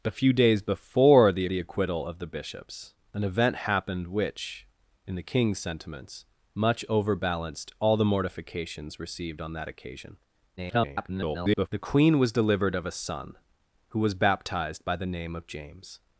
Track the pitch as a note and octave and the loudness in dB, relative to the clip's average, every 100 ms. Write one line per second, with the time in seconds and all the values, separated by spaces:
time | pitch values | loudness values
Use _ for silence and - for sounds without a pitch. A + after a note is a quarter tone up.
0 | G#2+ - C3+ B2+ A#2+ G#2 - G2 _ B2+ | -4 2 2 6 6 4 0 -6 _ 4
1 | C#3 C#3 G#2+ F2+ F2+ F#2 E2+ - F#2 E2+ | 10 10 8 4 -2 -2 -4 -2 0 -2
2 | E2 E2+ E2+ D2+ - F2+ - - - _ | -4 -8 -8 -8 -10 -14 -16 -18 -18 _
3 | _ G#2 G2+ F#2 A#2+ - - G2 - F2+ | _ -4 -2 2 2 2 0 0 0 -6
4 | F2 G2+ E2+ - - - - _ _ _ | -2 -2 -2 -4 -12 -12 -20 _ _ _
5 | - F2+ - B2+ A2+ F#2+ F#2 E2 - C#2+ | -8 -8 -2 2 2 0 -6 -8 -10 -12
6 | - - _ _ _ G2+ G#2+ G2 - A2 | -14 -20 _ _ _ -2 0 0 0 0
7 | G#2 F#2+ F2+ E2+ E2 D2+ - _ A2 A2 | 2 -2 -2 -4 -6 -10 -16 _ 2 4
8 | G#2+ G2 F#2 - - F2+ E2 - D2+ - | 4 2 0 -6 -8 -8 -8 -8 -12 -12
9 | E2+ - E2+ D#2 D#2+ D#2+ D2 C2 - C2+ | -12 -8 -8 -8 -8 -8 -10 -12 -16 -14
10 | - - _ _ _ - F2+ - - C#2+ | -16 -20 _ _ _ -12 -4 -2 -2 -6
11 | - F#2 E2 D#2 F2+ G#2 F#2 G#2 - C#3+ | -8 -6 -4 -2 0 0 0 -4 0 4
12 | D#3 D3+ B2 A#2 G#2+ G2+ F#2+ F2+ E2+ - | 6 6 2 2 2 2 2 0 -6 -8
13 | - D2+ C#2 - _ _ _ _ _ A2 | -8 -8 -10 -18 _ _ _ _ _ 0
14 | G#2+ F#2+ G2+ F#2+ - F2+ D#2+ D#2+ - F2 | 0 4 2 2 -2 -4 -4 -6 -6 -4
15 | F#2 F2 E2 E2 - D#2 D2 C#2 - - | -4 -4 -6 -8 -10 -14 -12 -16 -20 -20
16 | _ | _